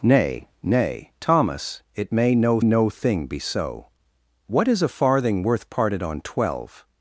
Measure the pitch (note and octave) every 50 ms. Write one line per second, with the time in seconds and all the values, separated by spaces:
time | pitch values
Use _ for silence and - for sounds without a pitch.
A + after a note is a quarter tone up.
0 | - A2+ C3+ C3 F2 C#2 B1+ A#1 - _ _ _ - F2 A2+ B2+ G#2+ D2+ B1 A1
1 | - _ _ _ - - E3 E3 B2+ F2+ C2+ C#2 - - - - _ _ _ -
2 | G#2 - A2+ A2 A#2 B2 B2 A#2+ A2+ A#2 A#2 A2+ A2+ A2 A2+ A2+ A2 G#2+ - -
3 | - B2+ G#2+ E2+ C#2+ B1 D2 C#2 - - - G#2+ E2 C2+ A#1 A1 - _ _ _
4 | _ _ _ _ _ _ _ _ _ - G#2 C#3+ A3 B3+ A#3+ F#3 F3 C3+ - -
5 | C#3+ C3 C3+ C3+ B2 A#2 G#2 F#2 F2+ A2+ A#2+ G#2+ - _ - - A2+ G#2+ G2+ F2+
6 | F2+ D#2+ D#2 D2+ - - - B2+ A#2 F2 C#2 B1 A#1 - - - _ _ _ _